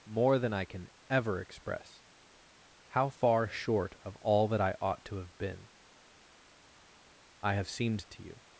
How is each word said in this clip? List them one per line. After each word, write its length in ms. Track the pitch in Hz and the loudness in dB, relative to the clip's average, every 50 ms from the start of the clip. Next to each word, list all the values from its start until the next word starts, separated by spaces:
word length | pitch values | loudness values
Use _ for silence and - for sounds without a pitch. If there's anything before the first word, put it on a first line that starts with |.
| - | -14
more 340 | 107 107 113 120 131 135 131 | -4 0 2 4 4 4 4
than 140 | 120 117 107 | 2 0 -2
I 120 | 98 95 | -2 -4
can 240 | - - 92 87 - - - - - | -6 -8 -12 -12 -14 -18 -20 -6 0
ever 300 | 131 131 120 113 95 90 | 0 0 2 0 -2 -4
express, 640 | 92 - - - - - 92 - - - - - - - - - - - - - - - - - - - - - - | -6 -8 -14 -12 -8 -8 -8 -8 -8 -16 -20 -20 -20 -20 -20 -20 -20 -20 -20 -20 -20 -20 -20 -20 -20 -20 -20 -20 -20
how 220 | - - 127 135 | -4 0 0 0
far 400 | 139 - - - 120 113 113 113 | 0 0 2 4 4 6 4 2
short 500 | 104 - - - - 113 101 90 92 - - | 0 -4 -6 0 2 2 2 2 -2 -6 -12
of 140 | - 101 98 | -14 -14 -14
all 320 | - - 113 104 104 110 104 | -6 0 4 4 4 4 4
that 120 | 113 104 | 2 2
I 140 | 98 95 - - | 2 0 0 0
ought 240 | 92 98 - - - | -2 -2 -2 -4 -6
to 100 | - 101 | -10 -8
have 200 | 95 90 90 - | -8 -10 -12 -10
been, 340 | - 98 95 92 90 98 - - - - - - - - - - - - - - - - - - - - - - - - - - - - - - - - - - - | -8 -8 -8 -8 -10 -16 -20 -20 -20 -20 -20 -20 -20 -20 -20 -20 -20 -20 -20 -20 -20 -20 -20 -20 -20 -20 -20 -20 -20 -20 -20 -20 -20 -20 -20 -20 -20 -20 -20 -18 -4
I 140 | - 104 101 | -2 0 0
have 120 | 101 95 | 0 -2
seemed 420 | - - - 120 117 110 101 - - | -4 -4 -2 0 0 0 -2 -6 -10
to 120 | - - 95 | -18 -18 -16
you. 180 | 87 85 - - - - | -16 -18 -18 -20 -20 -20